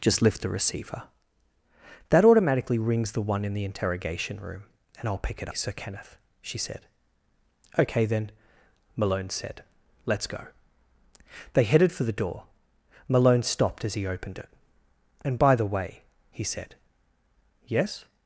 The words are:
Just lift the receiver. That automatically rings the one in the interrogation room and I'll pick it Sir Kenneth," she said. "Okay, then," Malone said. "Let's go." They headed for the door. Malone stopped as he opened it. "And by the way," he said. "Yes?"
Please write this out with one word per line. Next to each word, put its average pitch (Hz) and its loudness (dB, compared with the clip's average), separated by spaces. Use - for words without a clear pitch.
Just - 2
lift 110 2
the 101 -4
receiver. - -6
That 175 6
automatically 147 4
rings 113 0
the 113 -4
one 104 -2
in 101 -4
the 104 -4
interrogation 92 -6
room 95 -12
and - -6
I'll 101 -4
pick - -6
it - -10
Sir - -6
Kenneth," - -14
she - -12
said. - -10
"Okay, 120 2
then," 107 -2
Malone 95 0
said. - -10
"Let's 104 -2
go." - -12
They 131 6
headed 156 6
for - -4
the 110 -2
door. - -6
Malone 127 6
stopped - -2
as 107 -4
he 98 -4
opened 92 -8
it. - -14
"And 131 -4
by 139 6
the 113 0
way," 98 -6
he - -10
said. - -10
"Yes?" 143 -4